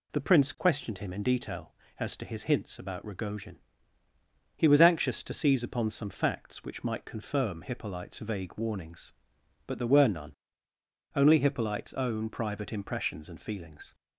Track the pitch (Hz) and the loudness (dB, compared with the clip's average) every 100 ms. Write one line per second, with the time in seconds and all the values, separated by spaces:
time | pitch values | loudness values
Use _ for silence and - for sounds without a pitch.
0 | _ 147 - 175 135 - 180 143 - 101 | _ -6 6 6 6 2 2 2 -4 -6
1 | 95 95 104 123 - 87 85 _ _ - | -6 -2 2 0 0 -8 -10 _ _ -8
2 | 113 - 113 110 - 131 - - 95 90 | -8 -6 -8 -6 0 0 0 -10 -8 -6
3 | - 95 107 104 - 90 _ _ _ _ | -8 -6 -4 -4 -8 -16 _ _ _ _
4 | _ _ _ _ _ _ 156 143 170 170 | _ _ _ _ _ _ 4 8 8 6
5 | - - - 117 147 135 117 123 110 - | -2 -4 -6 0 2 2 0 -2 -2 -2
6 | 104 - 147 - - - - - 117 113 | -8 -2 -2 -2 -12 -12 -12 -6 -6 -6
7 | - 110 - 143 117 82 - 123 107 90 | -6 -12 -4 -2 -2 -4 -8 -8 -6 -8
8 | 87 - 107 104 92 - 113 104 80 85 | -8 -10 -4 -4 -4 -4 -4 -4 -6 -12
9 | - _ _ _ _ _ - 127 120 143 | -18 _ _ _ _ _ -10 -4 4 6
10 | 131 85 76 - _ _ _ _ _ _ | 6 4 -6 -14 _ _ _ _ _ _
11 | _ 139 143 156 131 - 110 104 - - | _ 4 6 6 4 0 -2 -2 -6 -4
12 | 127 110 110 - 110 104 101 107 98 113 | -2 -2 -4 -2 -2 -2 -4 -4 -4 -4
13 | - 80 78 82 - 101 82 76 - _ | -4 -6 -10 -10 -6 -6 -8 -14 -18 _
14 | _ | _